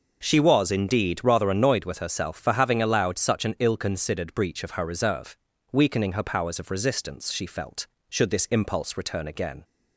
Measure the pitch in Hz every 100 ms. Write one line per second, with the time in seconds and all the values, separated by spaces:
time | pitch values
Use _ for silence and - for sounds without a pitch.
0 | _ _ - 156 156 123 92 98 98 123
1 | 95 87 123 117 101 98 131 113 90 87
2 | 85 - 78 - - 110 127 117 110 110
3 | 90 92 - - 110 - 120 110 101 95
4 | - 90 85 - 95 - 92 - 82 85
5 | 113 73 65 - _ _ _ 127 147 120
6 | 101 95 98 95 85 85 87 95 127 -
7 | - 69 - - 92 - 65 - - _
8 | _ - 110 98 - 113 101 87 - -
9 | - 85 76 76 85 67 - _ _